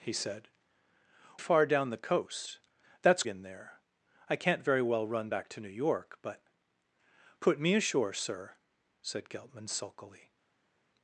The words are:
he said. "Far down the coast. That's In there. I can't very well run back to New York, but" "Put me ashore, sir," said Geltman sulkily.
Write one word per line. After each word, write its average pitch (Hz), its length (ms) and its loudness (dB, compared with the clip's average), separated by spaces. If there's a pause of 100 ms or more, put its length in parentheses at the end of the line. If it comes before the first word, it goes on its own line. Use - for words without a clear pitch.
he 117 120 -6
said. 107 340 -6 (880)
"Far 156 300 4
down 139 240 2
the 113 180 -8
coast. - 500 -2 (440)
That's 175 240 8
In 95 160 -8
there. 95 360 -16 (500)
I 151 80 0
can't 165 280 0
very 135 160 4
well 113 260 2
run 110 220 -4
back 107 240 -4
to - 100 -12
New 101 160 -12
York, 120 460 -2
but" 104 180 -10 (1000)
"Put 156 180 4
me 165 160 2
ashore, 135 380 2
sir," 98 420 -8 (480)
said - 260 -8
Geltman 107 400 -14
sulkily. - 600 -12 (720)